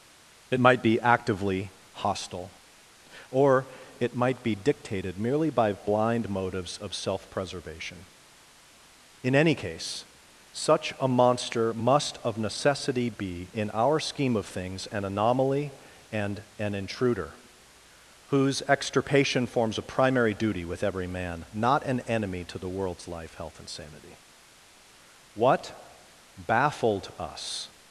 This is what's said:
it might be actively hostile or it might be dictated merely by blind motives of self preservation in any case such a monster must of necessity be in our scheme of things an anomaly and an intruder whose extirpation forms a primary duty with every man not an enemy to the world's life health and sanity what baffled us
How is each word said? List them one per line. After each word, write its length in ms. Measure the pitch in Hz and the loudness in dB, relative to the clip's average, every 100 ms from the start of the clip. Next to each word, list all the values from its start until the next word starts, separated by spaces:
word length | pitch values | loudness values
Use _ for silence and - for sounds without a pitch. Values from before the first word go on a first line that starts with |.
| - - - - - | -20 -20 -20 -20 -4
it 100 | 127 | 6
might 240 | 127 127 | 6 8
be 160 | 117 113 | 4 4
actively 720 | 120 120 - 98 101 95 95 - - | 6 4 2 0 0 0 -4 -12 -20
hostile 600 | - 104 95 - 92 92 - - - - - - - - | -4 -4 -2 -6 -10 -12 -16 -20 -20 -20 -20 -20 -20 -2
or 380 | 131 143 131 131 - - - | 4 6 6 2 -16 -20 -4
it 160 | 120 | -2
might 280 | 120 123 127 | 2 0 0
be 120 | 120 | -2
dictated 640 | 104 113 143 - 98 92 90 | 0 0 0 -4 -6 -6 -4
merely 320 | 113 147 160 | -2 0 0
by 220 | 123 110 | 2 2
blind 560 | 98 - 107 113 117 101 | 2 0 2 2 0 -2
motives 480 | 95 95 92 87 - | -4 -2 -4 -8 -10
of 140 | 104 | -10
self 380 | - - 95 - | -6 -4 -6 -6
preservation 760 | - 92 90 82 80 - 90 92 - - - - - - - - - - - | -8 -8 -10 -12 -12 -12 -14 -20 -20 -20 -20 -20 -20 -20 -20 -20 -20 -20 -4
in 120 | 127 | 4
any 200 | 135 160 | 6 6
case 540 | 131 95 80 - - - - - - - | 2 -2 -8 -8 -10 -14 -20 -20 -20 -18
such 400 | - - 123 - - | -6 2 2 0 -2
a 80 | 131 | 0
monster 640 | 123 123 123 - 120 113 | 6 4 4 -2 0 0
must 460 | 113 117 143 - - | 0 4 4 2 -6
of 140 | 120 107 | -6 -4
necessity 680 | 107 - 147 135 - 123 120 | -4 0 0 0 -2 -2 -2
be 420 | 104 98 87 90 | -4 -6 -6 -6
in 160 | 113 104 | -4 -2
our 300 | 104 127 156 | 0 2 2
scheme 360 | - - 131 110 | -2 -2 0 0
of 100 | - | -2
things 400 | 98 92 92 - | -8 -8 -8 -6
an 180 | 107 98 | -4 -2
anomaly 680 | 98 110 127 135 139 147 - - - - | 2 2 2 2 0 -4 -10 -20 -20 -8
and 320 | 110 101 101 - - | -4 -4 -6 -12 -6
an 160 | 104 | -4
intruder 640 | 101 95 - 123 113 78 - - - - - - - - - - | -4 -8 0 0 0 -6 -12 -20 -20 -20 -20 -20 -20 -20 -20 -2
whose 360 | 139 135 127 - | 2 2 0 0
extirpation 800 | 139 - 135 - 139 135 131 120 | 0 2 -2 4 2 4 0 0
forms 320 | 123 113 104 | 0 0 -2
a 40 | |
primary 520 | - - 131 131 117 | -4 2 4 4 2
duty 320 | 98 110 90 85 | 2 -2 -2 -6
with 180 | 90 | -2
every 240 | 101 92 90 | -2 -2 -4
man 380 | 92 90 85 82 | -4 -6 -8 -8
not 320 | 107 117 151 - | -2 2 2 0
an 160 | 123 | -4
enemy 420 | - 113 101 90 | -2 -2 -2 -6
to 140 | 85 - | -8 -10
the 100 | 92 | -6
world's 400 | 92 95 87 - | -4 -4 -6 -10
life 280 | 85 82 - | -10 -12 -12
health 240 | 82 - | -14 -14
and 100 | 82 | -16
sanity 480 | - 76 76 - - - - - - - - - - - - - | -14 -14 -18 -20 -20 -20 -20 -20 -20 -20 -20 -20 -20 -20 -20 -18
what 380 | 101 123 175 - - - - - - - - | 2 4 4 -2 -18 -20 -20 -20 -20 -20 -12
baffled 800 | 87 113 143 - 117 98 - - | 0 2 2 2 0 0 -4 -12
us 540 | 82 - - - - - - | -12 -10 -10 -10 -12 -18 -20